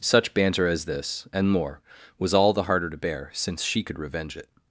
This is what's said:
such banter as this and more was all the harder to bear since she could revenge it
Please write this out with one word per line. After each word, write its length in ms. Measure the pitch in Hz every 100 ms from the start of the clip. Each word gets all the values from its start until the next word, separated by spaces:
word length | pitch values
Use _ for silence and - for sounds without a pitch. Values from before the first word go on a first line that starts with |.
such 300 | - 120 -
banter 340 | - 98 92 90
as 180 | 82
this 420 | 82 71 - - -
and 200 | 95 98
more 280 | 95 73 - _ - - _
was 160 | 92
all 200 | 98 101
the 100 | 101
harder 260 | 90 92 85
to 80 | 78
bear 320 | 87 73 71
since 300 | - - 85
she 200 | - 117
could 160 | 101 -
revenge 360 | 76 80 78
it 140 | 80 - _ _